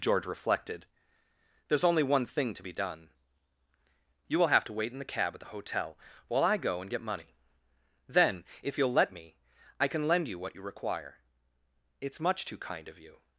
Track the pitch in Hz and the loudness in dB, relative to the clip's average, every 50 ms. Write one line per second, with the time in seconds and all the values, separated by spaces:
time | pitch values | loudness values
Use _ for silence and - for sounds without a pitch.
0 | - 120 101 95 90 90 87 - - 110 101 - - - 90 87 - _ _ _ | 4 4 2 2 2 -2 -8 -4 2 2 2 2 0 -10 -10 -10 -12 _ _ _
1 | _ _ _ _ _ _ _ _ _ _ _ _ _ _ 156 139 180 175 170 165 | _ _ _ _ _ _ _ _ _ _ _ _ _ _ 2 4 4 4 4 4
2 | 147 131 143 135 123 - - 151 135 120 101 - - 92 85 - 98 92 80 82 | 4 4 2 2 2 0 -2 -2 -2 -2 -4 -6 -10 -10 -6 -4 -4 -4 -6 -10
3 | 82 - _ _ _ _ _ _ _ _ _ _ _ _ _ _ _ _ _ _ | -14 -20 _ _ _ _ _ _ _ _ _ _ _ _ _ _ _ _ _ _
4 | _ _ _ _ _ _ 143 170 180 147 139 113 - - 107 107 110 120 117 135 | _ _ _ _ _ _ 4 4 4 6 6 4 4 2 -4 -2 -2 -2 -4 -8
5 | 135 - - 120 95 87 87 - - - - 104 101 - - 104 82 82 78 _ | -10 -6 -2 -2 -2 -2 -2 -6 -14 -10 -10 -10 -8 -4 -4 -4 -4 -4 -10 _
6 | - - - - _ _ 120 131 156 185 214 190 139 107 90 87 95 98 117 113 | -20 -20 -20 -20 _ _ 0 2 2 2 2 0 0 -2 -2 -2 -4 -6 -6 -6
7 | 113 110 104 85 - _ _ _ _ _ _ _ _ _ _ _ _ _ _ _ | -4 -6 -6 -6 -8 _ _ _ _ _ _ _ _ _ _ _ _ _ _ _
8 | _ - 127 180 175 131 98 87 - - - - - 139 - - 135 127 123 147 | _ 0 4 4 4 4 2 -4 -10 -18 -20 -6 -6 -4 0 2 2 4 4 4
9 | - - 95 87 82 82 _ _ _ _ _ _ - - _ _ 135 143 - 156 | 4 2 0 -16 -16 -18 _ _ _ _ _ _ -20 -20 _ _ -2 0 0 0
10 | 151 151 170 180 170 123 95 87 90 - - 95 95 101 - - - 107 92 82 | 2 2 2 2 2 -2 -4 -4 -6 -8 -8 -8 -10 -10 -8 -4 -2 -2 -2 -2
11 | 76 71 - _ _ _ _ _ _ _ _ _ _ _ _ _ _ _ _ _ | -4 -10 -18 _ _ _ _ _ _ _ _ _ _ _ _ _ _ _ _ _
12 | 139 139 - - 160 175 185 - - - - - - - 90 80 80 80 80 82 | -10 -8 -8 -2 0 0 0 0 -4 -10 -10 -10 -8 -8 -8 -8 -10 -14 -16 -16
13 | 80 78 76 _ _ _ _ | -18 -20 -20 _ _ _ _